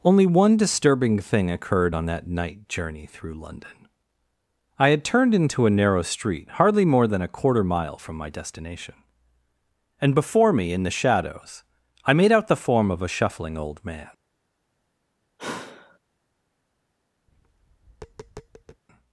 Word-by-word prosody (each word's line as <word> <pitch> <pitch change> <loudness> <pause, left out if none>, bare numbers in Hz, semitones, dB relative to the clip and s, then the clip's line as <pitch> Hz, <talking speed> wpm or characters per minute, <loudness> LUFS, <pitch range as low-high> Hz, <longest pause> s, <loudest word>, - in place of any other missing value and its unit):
Only 190 +2 +6
one 195 +5 +4
disturbing 135 - +2
thing 100 -2 -2
occurred 90 -1 -2
on 80 0 -5
that 85 0 -7
night 90 +4 -8
journey 80 -4 -8
through 80 +3 -15
London. 80 -1 -19 0.9
I 135 0 +4
had 150 0 +1
turned 240 +5 +2
into 145 - +1
a 110 - +3
narrow 100 -3 +1
street - - -6
hardly 205 -1 +3
more 130 -7 +3
than 100 -4 -2
a 90 - -5
quarter 120 -1 -1
mile 85 -5 -4
from 80 - -15
my 75 -1 -11
destination; 80 +3 -14 1.1
and 140 -1 +1
before 220 +8 +3
me, 85 -1 -2
in 90 +1 -4
the 90 - -4
shadows, - - -3 0.4
I 135 - +4
made 190 +9 +4
out 220 -1 +3
the 170 - +2
form 115 -10 0
of 90 0 -6
a 90 - -5
shuffling 80 -1 -5
old 75 -1 -11
man. 80 -3 -13
100 Hz, 135 wpm, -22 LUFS, -, 1.1 s, Only